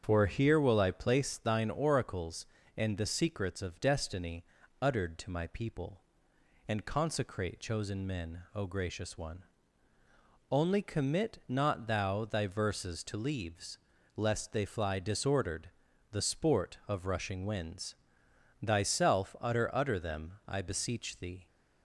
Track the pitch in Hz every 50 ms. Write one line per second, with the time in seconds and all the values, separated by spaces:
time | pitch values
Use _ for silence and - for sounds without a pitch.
0 | - - 107 107 104 90 - - 139 143 156 160 143 127 110 107 98 92 - -
1 | - 123 123 143 135 - - - _ 117 110 113 113 110 - - 139 151 147 131
2 | 113 - - 90 82 82 82 - - - _ - _ - _ - 110 110 104 92
3 | 107 - - - 170 160 - - 101 90 - - 101 90 82 - - 131 143 135
4 | - - - 95 87 85 82 85 - _ _ _ - _ _ _ 127 143 135 110
5 | 90 82 82 - - - 87 85 85 82 - - 117 110 - - 85 - 101 -
6 | _ _ _ _ _ _ _ _ _ _ _ _ _ - 107 104 - - - 143
7 | 160 160 - - 131 - - - 92 82 - - - - 113 110 104 98 101 95
8 | 98 95 95 90 85 82 82 87 87 - - 107 101 92 95 98 90 85 - -
9 | 90 - - - 85 80 85 92 - _ _ _ _ _ _ _ _ _ _ _
10 | _ _ _ _ _ _ _ _ _ _ 135 139 160 180 190 208 - - - 156
11 | 135 135 147 185 220 - - - _ - 123 131 143 151 - - 117 110 110 107
12 | 101 95 98 104 113 107 - 107 104 98 90 107 107 104 95 - - 92 85 -
13 | - - - 104 110 143 156 123 90 82 85 - - - - _ _ _ _ _
14 | _ _ _ - 107 107 107 - - - - 110 101 - - 117 107 98 95 95
15 | 87 107 104 - - 135 143 135 - 92 80 80 78 85 _ _ _ _ _ _
16 | _ _ - 104 - - - - - 160 139 101 85 - - - - - 104 92
17 | 87 95 92 87 - - 95 92 95 104 107 95 82 82 87 - - - - _
18 | _ _ _ _ _ _ _ _ _ _ _ _ - 104 107 101 101 - - -
19 | 175 165 113 95 98 - - - - 120 117 117 117 - - 127 139 139 110 87
20 | 80 85 78 76 78 82 95 104 _ - 98 98 95 90 98 - - - 92 87
21 | - - - - - 90 90 90 - _ _ _ _ _ _ _